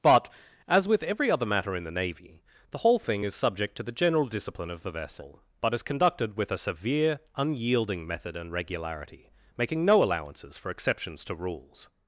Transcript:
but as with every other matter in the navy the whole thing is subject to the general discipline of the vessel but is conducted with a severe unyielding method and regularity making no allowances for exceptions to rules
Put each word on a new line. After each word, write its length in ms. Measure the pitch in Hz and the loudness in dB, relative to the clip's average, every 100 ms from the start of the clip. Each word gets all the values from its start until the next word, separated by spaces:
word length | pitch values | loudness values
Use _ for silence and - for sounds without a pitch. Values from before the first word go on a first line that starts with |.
but 280 | 156 123 - - - _ - | 8 6 4 -20 -20 _ 2
as 200 | 185 190 | 2 4
with 160 | 214 | 0
every 260 | 165 214 277 | 0 0 2
other 160 | 151 | 2
matter 300 | 113 101 98 | 2 2 0
in 80 | 90 | -4
the 80 | 82 | -2
navy 520 | 87 92 82 92 82 _ _ _ | -2 -2 -4 -16 -20 _ _ _
the 80 | 143 | 2
whole 200 | 233 240 | 4 4
thing 260 | - 104 | 0 -2
is 120 | 104 | -2
subject 400 | - 123 98 104 - | 0 -2 0 -4 -4
to 60 | |
the 80 | 107 | -8
general 360 | - 175 160 131 | 0 2 2 0
discipline 440 | 104 - - 85 | -2 -6 -6 -8
of 120 | 85 | -6
the 80 | 98 | -8
vessel 500 | 80 78 - 71 - _ _ | -6 -8 -10 -14 -20 _ _
but 120 | 113 | -2
is 100 | 117 | -2
conducted 540 | - 143 175 - 113 101 | -4 2 2 2 -4 -2
with 140 | 101 | -4
a 60 | 95 | -2
severe 640 | - 82 104 147 156 147 _ - | -4 -4 -2 0 0 -2 _ -4
unyielding 680 | 147 139 117 123 104 90 80 | -4 -2 2 2 2 -4 -4
method 300 | 85 87 82 | -6 -6 -8
and 160 | 85 | -6
regularity 760 | 87 82 87 82 80 80 - _ _ _ - | -6 -4 -6 -6 -6 -10 -16 _ _ _ -4
making 280 | 120 160 | -2 2
no 180 | 175 208 | 6 6
allowances 540 | 113 85 73 - 71 - | 6 2 -4 -12 -14 -10
for 140 | 95 | -8
exceptions 540 | 87 - 113 - 76 | -2 -2 -2 -6 -10
to 100 | - | -8
rules 540 | 82 90 78 65 - - _ | -4 -4 -6 -12 -20 -20 _